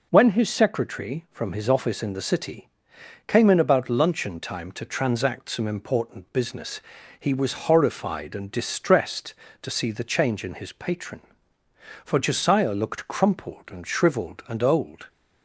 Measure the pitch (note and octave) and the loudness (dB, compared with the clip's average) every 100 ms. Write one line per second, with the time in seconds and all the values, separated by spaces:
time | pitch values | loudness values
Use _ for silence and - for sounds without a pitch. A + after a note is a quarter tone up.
0 | _ F3 A#3+ F#3+ A#3 - A3 - A#2+ - | _ 6 6 4 0 2 2 2 -6 -6
1 | G2 D#3 _ - G#2+ G#2 G#2+ C3 A#2+ G#2 | -8 -8 _ -8 -6 -4 0 2 0 -4
2 | G#2+ F#2+ - E3 - - _ _ _ - | -6 -6 -4 -4 -4 -14 _ _ _ -20
3 | - - - A3 G#3+ F3+ C#3+ C3 B2 A#2+ | -20 -20 2 6 8 6 6 4 2 2
4 | E3+ D#3+ G#2 E2+ - F2+ F2 - - - | 2 0 -6 -8 -8 -8 -10 -10 -10 -2
5 | C3 A#2 C3 A#2 - - G#2+ G#2 - B2 | 0 0 0 -4 -10 -4 -4 -4 -2 -2
6 | A#2 G#2 - C3 A#2+ F2 - - - - | -2 -10 -6 -4 -4 -8 -12 -14 -16 -20
7 | - - C#3+ C3 C3+ - - E3 C3+ - | -20 -6 -4 -2 -2 -4 4 4 4 0
8 | F#2+ D#2 D2+ G#2 G2 A#2+ - - - F3+ | -8 -6 -8 -10 -6 -6 -6 -10 4 4
9 | - - - - - _ - - A#2+ G#2+ | 4 -10 -14 -20 -20 _ -10 -6 -6 -6
10 | A#2 - C#3 G#2 F#2+ F2 G2 - - F3+ | -4 0 0 -2 -8 -10 -14 -10 -6 -6
11 | - - _ _ _ _ _ _ - - | -8 -16 _ _ _ _ _ _ -20 -20
12 | - - - - - G3+ D3 G2+ A2 - | -2 0 0 0 2 2 2 -2 -4 -6
13 | - - G3+ F#3 - D#2+ - F2+ E2+ - | -10 2 2 2 -6 -14 -16 -14 -6 2
14 | E3+ B2 E2 - - A2+ B2 D#3 E2+ D2+ | 2 2 -6 -10 -10 -2 2 2 -2 -12
15 | - _ _ _ | -20 _ _ _